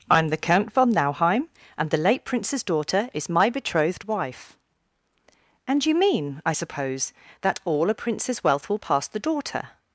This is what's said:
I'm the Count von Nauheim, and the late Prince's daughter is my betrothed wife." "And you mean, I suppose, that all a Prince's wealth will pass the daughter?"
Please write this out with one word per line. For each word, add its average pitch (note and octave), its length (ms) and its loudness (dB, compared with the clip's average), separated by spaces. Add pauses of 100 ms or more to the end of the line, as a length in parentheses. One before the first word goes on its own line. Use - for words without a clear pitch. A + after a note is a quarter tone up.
I'm D#3+ 200 4
the D3+ 80 0
Count F#3+ 360 2
von B3+ 180 4
Nauheim, E3+ 580 2 (280)
and D#3 120 -2
the D#3 80 2
late F3+ 280 0
Prince's B3 380 -4
daughter F#3 500 -2
is - 160 -6
my F3+ 200 4
betrothed F3+ 560 -2
wife." F#3 520 -6 (1120)
"And C#4 180 2
you D#4 80 4
mean, F#3+ 520 2
I E3 80 0
suppose, C3+ 640 -6 (280)
that - 240 0
all E3 240 2
a A3 40 0
Prince's - 500 -6
wealth D3 260 0
will G#3+ 100 -2
pass - 280 -2
the G#3 120 -8
daughter?" D4 500 -4 (240)